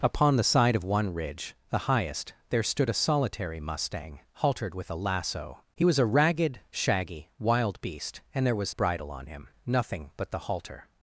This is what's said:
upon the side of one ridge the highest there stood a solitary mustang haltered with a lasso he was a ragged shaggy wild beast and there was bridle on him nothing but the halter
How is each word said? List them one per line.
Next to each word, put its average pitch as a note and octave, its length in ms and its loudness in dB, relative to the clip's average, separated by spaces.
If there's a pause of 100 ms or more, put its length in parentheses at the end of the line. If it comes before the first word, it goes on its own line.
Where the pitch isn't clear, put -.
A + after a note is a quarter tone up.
upon C#3+ 320 4
the A#2 80 4
side A#2+ 320 4
of F#2+ 80 0
one G2+ 300 0
ridge D#2 420 -6 (140)
the - 160 -2
highest G2 480 -2 (160)
there A#2 140 2
stood B2+ 260 0
a A2+ 40 -2
solitary A2+ 640 0
mustang D2+ 600 -6 (140)
haltered B2 400 0
with F#2 160 -6
a E2 60 -4
lasso F#2 640 -4 (160)
he E3 100 2
was E3 140 6
a B2+ 80 6
ragged D3 540 2 (100)
shaggy F2+ 680 -2
wild A2+ 440 0
beast - 400 -10 (120)
and C3 120 2
there A#2+ 100 2
was G2+ 180 -4
bridle D#2+ 420 -2
on C2+ 140 -10
him D2 240 -14 (160)
nothing G#2+ 500 -2
but - 160 -4
the - 60 -4 (100)
halter - 400 -6 (160)